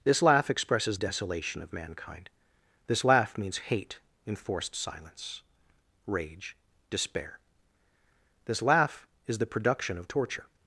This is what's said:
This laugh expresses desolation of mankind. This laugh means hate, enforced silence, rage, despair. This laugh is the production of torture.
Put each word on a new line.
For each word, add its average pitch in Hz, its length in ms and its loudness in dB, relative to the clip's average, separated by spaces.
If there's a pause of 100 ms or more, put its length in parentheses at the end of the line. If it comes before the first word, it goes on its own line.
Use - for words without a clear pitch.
This 139 200 4
laugh 143 260 6
expresses 113 480 0
desolation 92 680 -4
of 82 100 -14
mankind. 82 560 -12 (580)
This - 160 0
laugh 127 340 6
means 98 200 -4
hate, - 420 -4 (260)
enforced 98 500 -4
silence, - 680 -12 (600)
rage, 85 520 -6 (320)
despair. - 500 -4 (1040)
This 113 160 -4
laugh 147 440 4 (220)
is 113 100 -2
the 110 80 2
production 110 520 0
of 87 100 -12
torture. - 400 -2 (200)